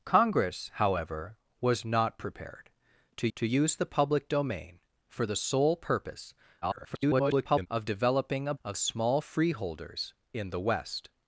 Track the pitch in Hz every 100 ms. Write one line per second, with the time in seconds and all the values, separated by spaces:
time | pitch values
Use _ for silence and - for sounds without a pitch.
0 | - 185 233 151 92 - - - 104 92
1 | 82 78 85 110 _ _ 123 120 113 113
2 | 113 - 104 - 82 - - _ _ _
3 | _ - 117 - 117 131 160 - - -
4 | 143 147 - 147 139 92 82 87 _ _
5 | _ - 110 101 - 135 147 170 - 123
6 | - - - _ _ _ - - - -
7 | 143 131 139 139 - 143 - 113 107 101
8 | 123 135 135 135 143 147 104 101 - 113
9 | 117 139 - - 170 127 95 80 78 -
10 | - _ _ 117 98 90 101 101 - -
11 | - _